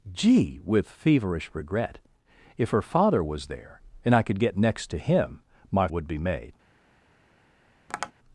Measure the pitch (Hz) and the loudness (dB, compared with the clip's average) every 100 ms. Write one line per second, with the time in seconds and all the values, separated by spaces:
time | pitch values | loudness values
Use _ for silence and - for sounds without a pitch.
0 | 101 87 214 247 85 67 - 107 - - | -14 0 4 4 2 -4 0 0 0 -2
1 | 160 143 98 82 - - 73 101 117 - | 2 2 2 -6 -6 -12 -6 -4 -4 -10
2 | _ _ _ _ - - - 110 - 160 | _ _ _ _ -20 -4 0 0 0 2
3 | 214 131 76 76 - 73 - - - - | 2 2 -2 -6 -10 -14 -16 -20 -20 -6
4 | 120 117 107 98 113 98 110 - - 80 | 2 2 2 0 -2 2 0 0 -8 -8
5 | - 175 80 120 _ _ _ 95 92 85 | 0 0 0 -8 _ _ _ 0 0 -2
6 | 76 76 87 78 57 _ _ _ _ _ | -6 -6 -4 -6 -10 _ _ _ _ _
7 | _ _ _ _ _ _ _ _ _ - | _ _ _ _ _ _ _ _ _ -10
8 | - _ _ | -10 _ _